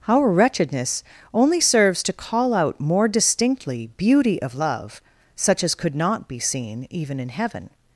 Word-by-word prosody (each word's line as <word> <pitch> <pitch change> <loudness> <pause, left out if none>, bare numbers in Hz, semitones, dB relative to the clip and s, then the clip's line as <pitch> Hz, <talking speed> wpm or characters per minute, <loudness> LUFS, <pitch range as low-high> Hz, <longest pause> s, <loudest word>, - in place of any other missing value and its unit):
Our 250 +1 +4
wretchedness 170 - +1 0.3
only 275 +11 +3
serves 205 - +5
to 190 - -2
call 240 +5 -2
out 165 -8 0
more 180 +10 +2
distinctly 220 - +1
beauty 230 0 +3
of 130 0 -7
love, 135 -8 -5 0.3
such 195 -2 +1
as 170 -4 +1
could 170 -4 -4
not 175 +9 -2
be 130 -3 -11
seen 120 0 -4
even 145 -6 -7
in 125 -1 -8
Heaven. 230 - -7
180 Hz, 160 wpm, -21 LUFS, -, 0.3 s, serves